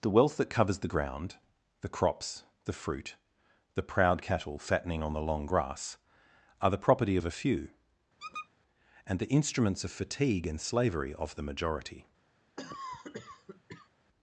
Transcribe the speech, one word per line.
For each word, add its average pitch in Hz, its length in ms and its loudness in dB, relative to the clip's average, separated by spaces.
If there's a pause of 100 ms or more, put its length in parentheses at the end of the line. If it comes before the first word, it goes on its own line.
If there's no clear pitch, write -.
The 113 80 2
wealth 120 280 6
that 135 120 0
covers 101 300 4
the - 80 -2
ground, 73 480 -2 (460)
the - 80 -6
crops, - 540 0 (220)
the 98 80 -2
fruit, - 440 -6 (580)
the 95 80 0
proud 90 400 4
cattle 78 340 -2
fattening 85 460 -2
on 78 100 -2
the 76 80 -2
long 78 240 -2
grass, 73 520 -2 (640)
are 98 120 4
the 98 60 0
property 110 400 4
of 87 100 2
a 85 80 -2
few, 92 380 -2 (1400)
and 95 140 -2
the 107 100 -2
instruments 127 540 2
of 92 80 -6
fatigue 98 560 0
and 78 120 -4
slavery 85 540 0
of 78 220 -6
the 76 80 -8
majority. 71 640 -6 (2250)